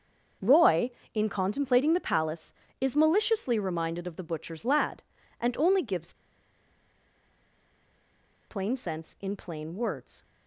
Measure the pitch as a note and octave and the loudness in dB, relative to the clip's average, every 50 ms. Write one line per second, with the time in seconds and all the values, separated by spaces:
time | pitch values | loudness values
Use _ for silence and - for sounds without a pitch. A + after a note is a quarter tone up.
0 | _ _ _ _ _ _ _ _ F#3+ G3 C4+ E4+ D#4+ G3+ D#3+ E3 G#3+ B3+ - - | _ _ _ _ _ _ _ _ 4 6 6 8 8 6 4 4 0 -2 -6 -14
1 | - _ _ G#3+ G#3+ G#3 - - F#3 F#3+ G#3 C#4 C#4 - B3+ A#3+ B3+ D4+ E4 F4 | -20 _ _ -2 -2 0 0 0 0 0 0 -2 0 2 2 2 4 2 0 0
2 | - - G#3 D#3+ D#3+ D#3+ D#3+ - - - _ _ _ _ _ _ C4 C4+ - D4 | 0 0 0 0 0 -2 -4 -6 -8 -14 _ _ _ _ _ _ -2 0 2 2
3 | D#4 D#4 D#4+ G#4 G#4+ - A4+ G4+ - C4 A#3+ G#3+ G3 F#3+ F3 E3+ E3 E3 E3+ F3 | 2 4 2 2 2 2 0 0 0 0 -2 0 0 -2 -2 -2 -2 -2 -4 -4
4 | E3 F3+ D#3+ - E3+ D3+ E3 D3+ - - E3 D#3 - A#3+ C#4 D4+ G#3 C#3 - - | -6 -8 -8 -8 -6 -4 -4 -6 -4 -8 -10 -6 -2 0 0 2 0 -2 -6 -12
5 | _ _ _ _ _ _ _ _ - B3 A#3+ - D4+ F4+ G4 G4 C#4 - F#3+ E3 | _ _ _ _ _ _ _ _ -2 -2 0 2 2 2 2 2 0 -2 -4 -4
6 | D3+ - - _ _ _ _ _ _ _ _ _ _ _ _ _ _ _ _ _ | -4 -8 -14 _ _ _ _ _ _ _ _ _ _ _ _ _ _ _ _ _
7 | _ _ _ _ _ _ _ _ _ _ _ _ _ _ _ _ _ _ _ _ | _ _ _ _ _ _ _ _ _ _ _ _ _ _ _ _ _ _ _ _
8 | _ _ _ _ _ _ _ _ _ _ - G3+ F#3+ G#3 C4 B3 - F3+ D#3 D#3 | _ _ _ _ _ _ _ _ _ _ -6 -4 -2 -2 -2 -2 -2 -4 -4 -4
9 | E3 - - _ - F#3+ G3+ - - - D#3+ D3+ D3+ D#3+ E3+ G3 A#3+ G#3 D#3 C3 | -6 -8 -10 _ -4 -4 -4 -4 -6 -6 -6 -6 -6 -6 -4 -4 -2 -4 -4 -4
10 | - - - - _ _ _ _ _ | -6 -8 -8 -8 _ _ _ _ _